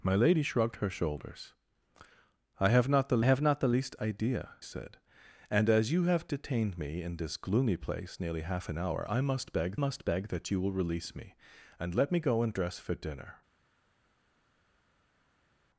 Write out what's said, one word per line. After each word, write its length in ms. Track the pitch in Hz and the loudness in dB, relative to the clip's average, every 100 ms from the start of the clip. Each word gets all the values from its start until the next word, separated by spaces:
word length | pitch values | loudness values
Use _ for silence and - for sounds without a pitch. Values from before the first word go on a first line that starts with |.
My 120 | 95 | 2
lady 260 | 98 127 175 | 4 4 2
shrugged 360 | 147 123 113 - | 2 0 0 0
her 120 | 101 | -4
shoulders. 640 | - 82 73 - - - _ _ _ _ - - - _ _ _ - | -2 -2 -2 -10 -14 -18 _ _ _ _ -20 -20 -20 _ _ _ 0
"I 100 | 98 | 4
have 200 | 123 123 | 6 6
not 200 | 143 135 | 2 4
the 140 | 120 | 4
have 180 | 117 131 | 4 4
not 180 | 151 143 | 2 2
the 140 | 127 | 2
least 220 | 120 127 - | 2 0 -4
idea," 480 | 110 101 113 120 - - | -4 0 -2 -2 -6 -16
said; 360 | - - - - _ - - - - | -12 -12 -12 -18 _ -20 -20 -20 -2
"and 180 | 107 107 | 2 6
as 240 | 110 110 | 4 4
you 120 | 170 | 2
have 240 | 175 170 - | 2 0 -2
detained 500 | 139 - 123 107 87 | -6 -2 0 0 -2
me 260 | 71 82 | -4 -4
in 140 | 85 82 | -4 -4
this 180 | 80 - | -6 -6
gloomy 400 | - 107 131 87 | 0 2 2 0
place 460 | - 85 90 - | -2 -6 -6 -6
nearly 200 | 87 80 | -4 -2
half 280 | 82 90 - | -2 -4 -4
an 80 | 78 | -4
hour, 280 | 90 73 - | -2 -2 -2
I 140 | 113 | -2
must 300 | 139 131 - | 0 -2 -2
beg 260 | - 87 | -2 -2
must 280 | 98 139 - | 0 -2 -2
beg 240 | - 87 101 | -2 -2 -2
that 220 | 85 - | -6 -2
you 120 | 95 | 0
will 100 | 98 | 0
release 420 | 95 85 85 - | 0 0 -2 -6
me, 200 | - - _ - - - - | -12 -14 _ -20 -20 -20 -8
and 160 | 87 | -4
let 160 | 90 143 | 0 0
me 100 | 175 | 0
go 220 | 151 117 | 2 2
and 120 | 117 | 0
dress 240 | 101 87 - | 0 -4 -4
for 160 | - | -6
dinner." 420 | 85 80 69 - - _ _ _ _ _ _ _ _ _ _ _ _ _ _ _ _ _ _ _ _ _ _ _ | -6 -6 -8 -14 -18 _ _ _ _ _ _ _ _ _ _ _ _ _ _ _ _ _ _ _ _ _ _ _